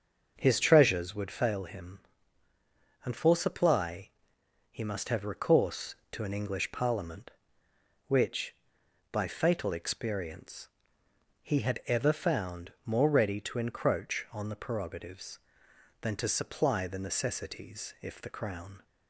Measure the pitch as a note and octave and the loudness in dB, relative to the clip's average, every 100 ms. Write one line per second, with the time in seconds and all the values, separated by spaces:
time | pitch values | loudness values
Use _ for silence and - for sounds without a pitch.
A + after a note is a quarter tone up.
0 | _ _ _ - C#3 A#2 - D#3+ B2+ F2+ | _ _ _ 2 2 4 8 8 8 4
1 | F2 G2+ G2 - A#2+ G2+ F#2 F#2+ F2+ G2 | -4 -6 -8 -2 0 0 -6 -10 -12 -16
2 | _ _ _ _ _ _ _ _ _ _ | _ _ _ _ _ _ _ _ _ _
3 | B2+ - D#3+ E3+ - - F3 A#2 E2+ F2 | -8 2 4 4 2 2 4 4 2 -6
4 | - _ _ _ _ _ _ - G#2+ G#2+ | -14 _ _ _ _ _ _ -8 -6 -4
5 | - A2+ G2+ - - D#3+ F#2 - - - | -2 -2 -2 -6 4 6 6 -4 -10 -14
6 | _ - G#2 G2+ G2+ F#2+ - - B2 A2+ | _ -6 -4 -2 -2 -2 -4 -2 0 0
7 | E2 E2 - _ _ _ _ _ _ _ | -4 -10 -14 _ _ _ _ _ _ _
8 | _ C3+ G#2+ - - _ _ _ _ _ | _ 2 2 -2 -10 _ _ _ _ _
9 | _ G#2+ F#2+ - E3 F3 G#2 E2+ - - | _ -2 -2 2 2 2 0 -2 -4 -4
10 | A#2 G2+ E2 D#2+ - - - _ _ _ | -2 -2 -4 -8 -14 -18 -20 _ _ _
11 | _ _ _ _ - D3 A2 A#2+ - A#2+ | _ _ _ _ -2 0 0 -4 -2 2
12 | C3+ D3+ F3+ C3+ F#2 F2 F2 _ - A2+ | 2 2 0 0 -2 -6 -12 _ -2 2
13 | D3+ C#3+ G#2 G2+ - B2 A#2 - C#3+ F2+ | 4 4 4 0 -4 -4 -4 -2 0 0
14 | G#2 - - G#2+ G#2+ G#2+ - A2+ E2+ E2 | -4 -10 -8 -8 -6 -8 -6 -6 -4 -8
15 | F2+ F#2+ - - _ _ _ - - _ | -12 -14 -16 -16 _ _ _ -20 -20 _
16 | A2+ G#2 A2 - - - D3 G#2 F#2 F#2+ | -6 -2 -2 -2 -6 0 2 2 -2 -4
17 | F#2+ - B2 - - - G2+ G#2+ - - | -4 -2 -2 -4 -10 -10 -12 -14 -14 -10
18 | G#2 - - - G#2+ F2 F#2+ G2 _ _ | -12 -10 -12 -8 -8 -8 -12 -16 _ _